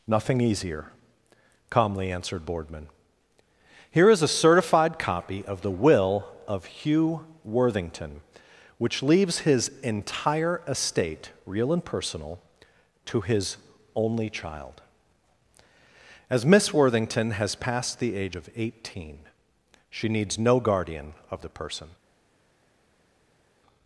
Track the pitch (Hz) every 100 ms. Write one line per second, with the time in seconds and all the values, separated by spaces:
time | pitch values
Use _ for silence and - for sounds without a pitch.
0 | - 110 - 131 120 101 92 78 - _
1 | _ _ _ _ _ _ _ 123 107 95
2 | 95 90 - 95 80 85 78 78 78 _
3 | _ _ _ _ _ _ _ - - 160
4 | 196 202 151 - 160 175 175 165 160 160
5 | - 87 - 95 - 95 101 90 135 127
6 | 95 101 - - - 98 - - 151 156
7 | 160 160 - - 107 117 123 101 85 -
8 | 76 73 _ - - - - _ 117 -
9 | 135 170 190 170 160 131 - - 123 107
10 | - - 151 156 165 175 - 127 - -
11 | 85 78 - - - 98 127 170 - 101
12 | - 87 76 87 _ _ - _ _ _
13 | - 120 90 107 92 - - _ _ 113
14 | 110 117 107 - 85 76 65 - _ _
15 | _ _ _ _ _ _ _ _ _ _
16 | - - _ 127 127 202 202 151 135 117
17 | 110 123 113 98 104 - - 120 - -
18 | 123 98 95 98 - 117 113 - - 98
19 | 78 73 76 _ _ _ _ _ _ -
20 | 110 110 101 - 113 127 110 98 82 78
21 | 73 - - 95 80 - 76 - 82 85
22 | _ _ _ _ _ _ _ _ _ _
23 | _ _ _ _ _ _ _ _